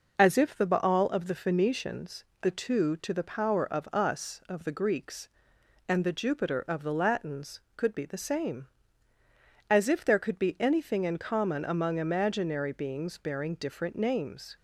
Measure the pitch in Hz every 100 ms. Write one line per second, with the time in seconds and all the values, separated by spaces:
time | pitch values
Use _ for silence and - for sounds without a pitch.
0 | _ - 190 247 294 - 196 180 190 185
1 | 202 196 175 175 190 180 208 262 - 120
2 | 170 - _ _ 185 185 - 247 156 160
3 | - 180 170 - 220 202 - 151 - 202
4 | 185 - - - - 175 165 147 208 160
5 | - - - _ _ _ _ _ - 185
6 | 175 165 233 294 190 131 - 160 151 151
7 | 196 233 151 139 147 - _ - 226 214
8 | 143 - - 294 302 127 135 _ _ _
9 | _ _ _ _ _ _ _ 208 208 339
10 | - 208 - 185 190 - 247 320 - 202
11 | 175 170 - 220 202 147 156 170 165 165
12 | 160 175 208 208 170 147 143 143 143 135
13 | 175 - 156 139 151 170 139 - 170 -
14 | 220 254 135 - - -